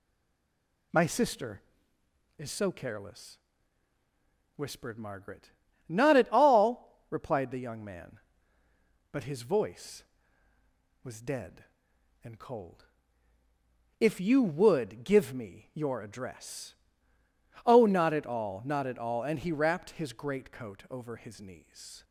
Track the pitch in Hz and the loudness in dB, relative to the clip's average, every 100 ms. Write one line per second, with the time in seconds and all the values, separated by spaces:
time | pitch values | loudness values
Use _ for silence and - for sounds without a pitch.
0 | _ _ _ _ _ _ _ _ _ 156 | _ _ _ _ _ _ _ _ _ 0
1 | 175 - 226 - 123 95 _ _ _ _ | 2 0 -2 -2 -10 -12 _ _ _ _
2 | _ _ _ - 147 - 196 - 131 107 | _ _ _ -14 -12 -4 -4 -4 -8 -8
3 | 98 - - - _ _ _ _ _ _ | -12 -18 -20 -20 _ _ _ _ _ _
4 | _ _ _ _ _ - 139 - 127 107 | _ _ _ _ _ -12 -10 -10 -12 -10
5 | 107 98 101 95 _ _ _ _ - 170 | -10 -10 -12 -16 _ _ _ _ -6 2
6 | 294 277 - 226 294 233 214 247 - _ | 6 6 6 6 6 8 4 0 -14 _
7 | _ 147 - 147 131 127 123 113 104 87 | _ -10 -2 -2 -2 -6 -8 -10 -12 -14
8 | 90 - _ _ _ _ _ _ _ _ | -16 -20 _ _ _ _ _ _ _ _
9 | _ 147 117 135 120 208 139 87 - - | _ -10 -8 -10 -2 -2 -2 -8 -18 -20
10 | _ _ _ _ _ _ _ _ _ _ | _ _ _ _ _ _ _ _ _ _
11 | 131 110 120 131 92 - - _ _ _ | -16 -12 -8 -8 -8 -18 -20 _ _ _
12 | _ _ 123 113 - 117 87 98 _ _ | _ _ -20 -18 -12 -12 -12 -20 _ _
13 | _ _ _ _ _ _ _ _ _ _ | _ _ _ _ _ _ _ _ _ _
14 | 220 - 185 269 220 147 214 151 104 110 | 2 2 2 4 2 6 6 6 0 -10
15 | 123 208 127 131 104 92 _ 156 147 123 | 4 4 4 -8 -10 -14 _ -4 -4 -4
16 | 104 120 120 - - - - _ _ _ | -8 -10 -10 -10 -16 -14 -16 _ _ _
17 | _ _ _ _ _ - - 240 226 190 | _ _ _ _ _ -4 8 8 8 6
18 | 165 151 127 120 104 95 127 147 131 117 | 2 0 -2 -4 -4 -6 -4 -4 -4 -6
19 | 117 120 131 156 175 147 156 180 - - | -4 -4 -2 -4 -4 0 0 0 -8 -10
20 | 151 - 143 135 - - 110 95 - 127 | -10 -8 -8 -8 -10 -14 -14 -14 -14 -14
21 | 120 113 127 101 98 82 _ - - - | -12 -14 -14 -18 -18 -20 _ -20 -20 -20
22 | _ | _